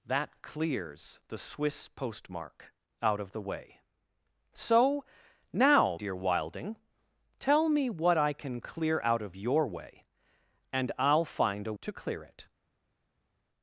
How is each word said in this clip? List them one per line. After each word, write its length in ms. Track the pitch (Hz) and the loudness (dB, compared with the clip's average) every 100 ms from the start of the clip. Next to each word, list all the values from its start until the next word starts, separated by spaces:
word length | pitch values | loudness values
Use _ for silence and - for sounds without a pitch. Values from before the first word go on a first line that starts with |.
That 360 | - 135 147 _ | 0 -2 -2 _
clears 760 | - 151 160 120 82 73 - - _ | -12 -4 -2 -2 -4 -10 -18 -20 _
the 100 | 110 | -10
Swiss 500 | - - 147 - - | -10 -4 -4 -4 -12
postmark 840 | - 127 107 - 90 76 - - _ _ _ | -8 -8 -6 -10 -10 -10 -14 -20 _ _ _
out 180 | 113 104 | 0 2
of 140 | 98 | -4
the 80 | 113 | -6
way. 400 | 98 85 - - _ _ _ _ _ _ _ | -4 -6 -8 -20 _ _ _ _ _ _ _
So 520 | - - 226 269 285 - - - _ _ | -12 4 6 6 2 -6 -20 -20 _ _
now, 440 | 185 277 285 107 | 2 6 6 4
dear 200 | 87 101 | 0 -4
Wilding, 640 | 92 92 87 78 95 151 226 _ _ _ _ _ _ | -2 2 2 0 -6 -8 -10 _ _ _ _ _ _
tell 280 | - 302 320 | 2 4 4
me 200 | 294 262 | 0 0
what 300 | 170 170 165 | 0 2 4
I 160 | 147 | 2
can 260 | 143 139 120 | -2 -6 -6
clear 400 | - - 160 160 | -8 -4 0 0
out 200 | 117 117 | 2 0
of 120 | 107 | -2
your 320 | 92 107 147 131 | -4 0 2 2
way, 380 | 85 67 - _ _ _ _ _ _ _ | -4 -10 -18 _ _ _ _ _ _ _
and 200 | 135 127 - | -2 -2 2
I'll 260 | 135 156 | 4 4
find 420 | 165 - 113 101 104 | 2 2 2 2 -4
a 80 | 107 | -6
to 100 | - | -8
clear 300 | - - 87 | -6 -6 -6
it." 240 | 73 - - _ _ _ _ _ _ _ _ _ _ _ | -8 -20 -20 _ _ _ _ _ _ _ _ _ _ _